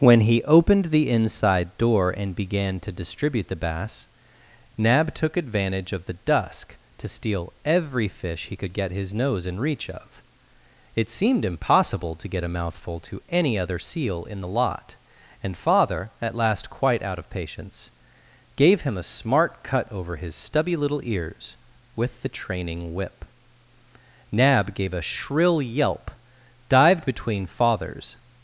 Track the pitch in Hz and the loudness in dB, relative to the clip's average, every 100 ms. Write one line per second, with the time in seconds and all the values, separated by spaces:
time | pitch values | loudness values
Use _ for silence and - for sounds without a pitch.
0 | 127 117 110 117 - 160 165 202 175 156 | 10 8 8 4 8 6 8 4 4 2
1 | 123 117 110 - 104 92 87 - 117 107 | 4 2 2 2 2 2 0 0 2 4
2 | 92 92 98 90 92 101 98 92 - 87 | 4 2 -2 -4 -2 0 -2 -4 -6 -8
3 | 87 - 151 131 90 80 82 80 107 - | -10 -2 0 0 -2 -4 -2 -4 -6 -10
4 | - _ _ _ - - - - 110 131 | -16 _ _ _ -20 -20 -14 0 4 4
5 | 160 - 156 185 143 104 98 95 90 92 | 2 -2 -2 -2 -2 -2 0 -2 -4 -6
6 | - 90 - 139 87 - - - _ - | -6 -6 0 0 0 -12 -14 -18 _ -12
7 | 110 - 110 98 87 _ 147 175 156 131 | -10 -6 -4 -2 -4 _ 0 0 0 -2
8 | 107 - 87 82 - 95 95 90 95 92 | -2 -4 -6 -6 -8 -8 -6 -4 -4 -4
9 | 95 104 135 101 90 90 143 143 - - | -4 -2 -2 -2 -4 -4 -4 -4 -8 -12
10 | - - _ _ _ - _ _ _ - | -16 -20 _ _ _ -20 _ _ _ -4
11 | 107 - 226 247 107 85 - 156 - - | -2 0 2 2 0 -4 2 4 4 -2
12 | 85 80 92 92 85 87 85 - - 82 | -6 -8 -6 -4 -2 -4 -4 -6 -10 -10
13 | - 98 - 175 156 104 90 107 - 165 | -10 -14 -4 -2 0 0 -2 -4 -6 -4
14 | 123 87 - 101 92 107 117 - - - | -2 -4 -6 -8 -4 0 0 -2 -14 -20
15 | _ - - - 92 90 - 202 135 85 | _ -20 -20 -8 -8 -2 2 2 2 0
16 | 101 _ 113 101 113 104 - - 131 120 | -6 _ -6 0 0 0 -6 -2 0 0
17 | 101 87 - 98 82 - 92 - - _ | -2 -6 -8 -8 -8 -10 -12 -14 -16 _
18 | _ _ _ _ _ - 151 196 151 95 | _ _ _ _ _ 4 4 4 0 -4
19 | - - 113 143 170 - - 131 - 101 | -4 -4 0 2 2 -4 -2 -2 -2 -6
20 | 85 85 85 - - 147 160 165 143 147 | -6 -6 -6 -6 -2 -2 0 -2 -2 -2
21 | - 98 80 - - - - - _ - | -2 -2 -4 -8 -18 -18 -20 -20 _ -4
22 | 120 - - - - 90 87 85 85 87 | -4 -4 -10 -8 -6 -4 -4 -6 -6 -6
23 | 95 _ - _ _ _ _ _ _ - | -6 _ -20 _ _ _ _ _ _ -20
24 | - - - 107 135 127 98 95 95 87 | -20 -20 -6 2 4 4 0 -4 -4 -4
25 | - - - 143 175 165 127 123 117 - | -4 -6 -2 2 2 2 -2 0 0 -2
26 | - - _ - - _ _ 131 156 180 | -10 -16 _ -20 -20 _ _ 6 6 4
27 | 147 - - 104 92 - 117 107 82 - | 0 -4 -4 -4 -6 2 2 2 -4 -10
28 | - - - _ | -14 -16 -20 _